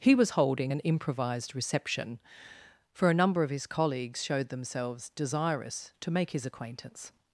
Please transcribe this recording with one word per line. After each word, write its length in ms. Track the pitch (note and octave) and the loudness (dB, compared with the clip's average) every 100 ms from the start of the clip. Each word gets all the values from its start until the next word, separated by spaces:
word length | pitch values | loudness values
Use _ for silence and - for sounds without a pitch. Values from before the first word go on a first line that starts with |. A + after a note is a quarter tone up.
He 140 | B3+ | 8
was 160 | C4 A3+ | 6 6
holding 420 | - C3+ C3+ C3 | 4 4 2 0
an 80 | C#3+ | 0
improvised 720 | E3+ D#3+ - B2+ B2 A#2+ - | 2 0 0 -2 -2 -2 -6
reception, 640 | C3 - C#3+ - - A2 A#2 _ - - - - _ _ | -6 -2 -2 -2 -6 -6 -10 _ -20 -20 -20 -20 _ _
for 200 | - F3+ | 2 4
a 40 | |
number 300 | E3 F#3 F3 | 6 4 4
of 60 | D3 | 0
his 160 | C#3 - | -2 -4
colleagues 580 | - D#3+ B2+ B2 A#2+ | 0 0 0 -6 -8
showed 240 | - C#3+ C3 | -2 -2 -2
themselves 640 | B2+ B2 B2+ B2 B2 - | -6 -6 -4 -4 -6 -12
desirous 800 | - C#3+ D3+ E3 C#3+ A2+ - - _ | -6 -2 0 0 -2 -6 -12 -14 _
to 100 | - | -4
make 200 | E3+ F3 | -2 -2
his 160 | D3+ B2 | -4 -6
acquaintance. 680 | - A#2 B2 - - - _ _ | -10 -12 -12 -16 -16 -18 _ _